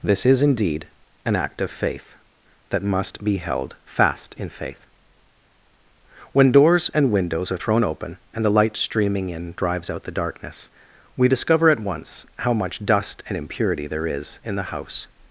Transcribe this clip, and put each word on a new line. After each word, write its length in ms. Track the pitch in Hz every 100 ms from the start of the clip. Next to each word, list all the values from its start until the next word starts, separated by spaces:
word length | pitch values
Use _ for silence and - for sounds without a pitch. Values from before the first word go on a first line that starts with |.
This 220 | 85 98
is 160 | 123 131
indeed 460 | 147 117 95 78 - _ _ _
an 100 | 117
act 260 | 98 73 -
of 80 | 95
faith, 480 | - 90 69 - - _ _ _ _ _
that 100 | 95
must 400 | 101 95 95 -
be 140 | 104 95
held 380 | 85 67 67 -
fast 480 | - - 95 - - -
in 120 | 95
faith. 380 | - 69 - _ _ _ _ _ _ _ _ _ _ _ _ _ - -
When 180 | 139 135
doors 380 | 135 151 175 -
and 180 | 151 139
windows 400 | 101 87 82 90
are 60 |
thrown 280 | 90 - 110
open, 340 | 98 78 82 85 _
and 100 | 113
the 60 | 107
light 260 | 104 110 -
streaming 520 | - 113 101 98 92
in 240 | 85 85 82
drives 320 | 87 90 85
out 140 | 85
the 80 | -
darkness, 580 | 87 85 - 76 - - _ _ - _ -
we 100 | 127
discover 440 | 127 - 160 160
at 80 | 143
once 480 | 101 78 - - - -
how 160 | 123
much 320 | 113 92 -
dust 380 | 107 107 - - -
and 100 | 95
impurity 500 | 73 - 107 78 73
there 180 | 78
is 340 | 80 71 73 -
in 100 | 117
the 80 | 101
house. 440 | 95 76 71 - - _ -